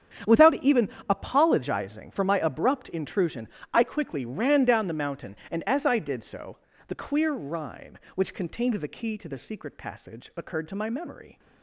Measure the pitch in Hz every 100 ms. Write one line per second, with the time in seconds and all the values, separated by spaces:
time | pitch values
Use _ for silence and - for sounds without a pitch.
0 | _ - - 226 320 320 269 254 214 -
1 | - 196 - 185 330 202 127 101 101 107
2 | 76 - 190 196 160 135 214 277 - 165
3 | 143 - 175 131 110 - - 220 240 -
4 | - 147 120 143 247 294 240 226 202 156
5 | 147 139 113 - - 165 190 277 285 240
6 | 143 127 - 95 - - _ _ - -
7 | - 294 320 269 143 165 139 85 73 -
8 | - - 190 - 175 - 247 214 147 -
9 | 226 214 151 131 - 214 147 - 107 85
10 | - 113 - - - 160 160 196 214 247
11 | 349 - - - _ _